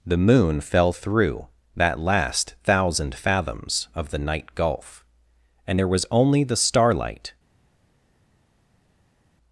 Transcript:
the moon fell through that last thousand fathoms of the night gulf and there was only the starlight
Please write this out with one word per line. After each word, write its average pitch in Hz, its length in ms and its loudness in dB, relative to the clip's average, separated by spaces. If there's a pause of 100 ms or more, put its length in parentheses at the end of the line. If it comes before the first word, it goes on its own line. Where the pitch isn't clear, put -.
the 87 120 0
moon 92 440 4
fell 87 320 2
through 98 540 -2 (260)
that 85 240 0
last 82 640 -2
thousand 90 540 0
fathoms - 800 -4
of 78 140 -8
the 78 80 -6
night 76 360 -6
gulf - 500 -6 (640)
and 95 140 0
there 95 100 0
was 90 220 0
only 139 340 2
the 123 120 -2
starlight 101 760 0 (2250)